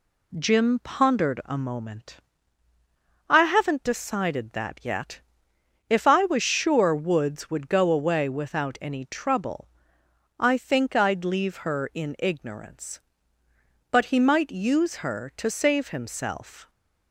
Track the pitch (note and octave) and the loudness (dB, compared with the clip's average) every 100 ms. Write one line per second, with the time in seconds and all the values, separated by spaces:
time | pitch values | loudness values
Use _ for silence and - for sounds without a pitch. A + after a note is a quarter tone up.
0 | _ _ _ E3 D3+ A3 A#3 B3 - - | _ _ _ -6 2 4 4 0 -4 2
1 | C4 B3 D3+ A#2+ - C#3 C3 B2 A2 A2 | 2 4 0 -2 -6 -6 -4 -6 -8 -12
2 | - - _ _ _ _ _ _ _ _ | -16 -20 _ _ _ _ _ _ _ _
3 | _ _ _ D4+ E4 G4 F#4+ D4 - A#3 | _ _ _ 6 6 4 2 0 -2 -4
4 | - G3+ F#3 C#3 A2+ A2+ G2+ - B2 G2 | -4 -2 0 -2 -6 -6 -8 -8 -6 -6
5 | - - _ _ _ _ _ _ _ A3+ | -6 -16 _ _ _ _ _ _ _ 4
6 | C#4+ D#4 F#4+ C4+ - - E4 C#4+ F3+ D3+ | 6 6 4 0 0 0 2 4 4 2
7 | D#3+ E3+ D3 D3 - D#3+ C#3+ F#3+ F3+ D#3+ | 0 2 2 -4 -6 -6 0 2 4 2
8 | D3+ E3 C#3+ C3 D3 E3 C#3 - D3 C#3 | 2 0 -2 -4 -6 -4 -4 -6 -10 -8
9 | C3 - C4+ C4 C#3+ - - _ _ _ | -10 -8 -2 -2 -4 -10 -14 _ _ _
10 | _ _ _ - A#3+ B3+ - C4 C4 A#3+ | _ _ _ -2 0 0 0 0 2 2
11 | G3 G3 F3+ F#3 F#3+ - E3 C#3+ C#3 D#3+ | 2 0 -2 -2 -2 -4 -6 -4 -4 -6
12 | D3+ - F#3+ D#3 A#2 G#2+ G#2+ - - - | -8 -4 -4 -4 -10 -12 -14 -16 -16 -16
13 | _ _ _ _ _ _ _ _ _ B3 | _ _ _ _ _ _ _ _ _ 0
14 | A#3+ B3+ B3+ D#4 D4+ F#3 G#3+ D4 E4+ - | 2 0 2 2 -2 -4 0 0 0 -4
15 | C#3 G#2 B2+ - A3+ - D4 C#4+ C4 C#3 | -6 -6 -8 -6 -6 0 0 0 -4 -8
16 | A#2 - A#2 D#2+ - - - _ _ _ | -8 -8 -6 -8 -14 -20 -20 _ _ _
17 | _ | _